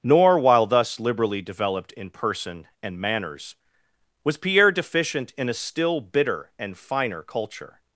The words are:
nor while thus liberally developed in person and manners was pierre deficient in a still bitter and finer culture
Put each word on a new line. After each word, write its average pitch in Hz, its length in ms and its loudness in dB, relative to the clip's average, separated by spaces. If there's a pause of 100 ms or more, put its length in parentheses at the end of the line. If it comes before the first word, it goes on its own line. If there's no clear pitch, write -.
nor 170 360 6
while 123 260 6
thus 120 340 2
liberally 110 420 -2
developed 95 520 -6
in 95 160 -14
person 90 580 -8 (140)
and 90 180 -10
manners 98 560 -6 (680)
was 151 140 -2
pierre 190 340 4
deficient 165 680 -4
in 127 120 -4
a 117 40 -4
still 165 480 -4
bitter 104 560 -2
and 98 200 -10
finer 123 440 -6
culture - 600 -12 (140)